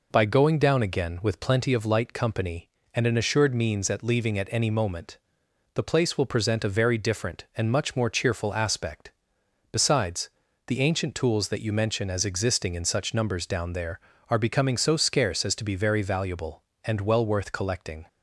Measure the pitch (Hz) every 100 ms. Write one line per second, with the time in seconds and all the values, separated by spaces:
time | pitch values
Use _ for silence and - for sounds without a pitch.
0 | _ 113 107 131 151 156 139 135 104 90
1 | 85 87 104 - - 131 135 120 107 110
2 | 120 - 117 104 92 85 _ _ _ -
3 | 117 117 - 147 147 123 113 101 95 101
4 | 113 120 113 101 98 117 113 110 107 85
5 | - - _ _ _ _ _ - - 165
6 | 170 - 131 123 110 113 107 98 117 117
7 | 110 107 92 82 - - 113 135 - 127
8 | 120 - 131 113 107 107 107 - 82 76
9 | - _ _ _ _ _ _ - - 143
10 | 90 87 - _ _ _ - 120 139 165
11 | 156 - 127 107 98 101 107 104 110 -
12 | 98 92 98 90 117 - 95 85 82 107
13 | - 113 107 92 - 92 87 87 85 85
14 | _ _ _ 117 113 - 135 120 - 156
15 | - 147 107 82 101 - 104 92 107 107
16 | 98 95 95 87 80 - _ _ - 107
17 | 101 113 110 104 - - 95 92 - 78
18 | 80 _